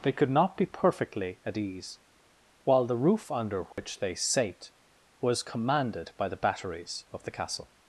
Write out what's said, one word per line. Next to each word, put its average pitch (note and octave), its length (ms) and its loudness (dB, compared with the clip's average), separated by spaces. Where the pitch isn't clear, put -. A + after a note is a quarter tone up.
They C#3 100 2
could C3 200 2
not D#3 280 4
be G3 80 2
perfectly G#2+ 800 -2
at G#2+ 120 -4
ease F#2+ 420 -6
while C3 240 6
the A#2+ 100 2
roof F3+ 320 2
under G#2+ 340 -2
which - 360 -10
they F#2 160 -2
sate - 560 -2
was B2 240 2
commanded A#2 760 -2
by G2+ 120 -2
the F#2 80 -6
batteries F2+ 720 -4
of - 140 -12
the A2+ 60 -8
Castle. - 400 -8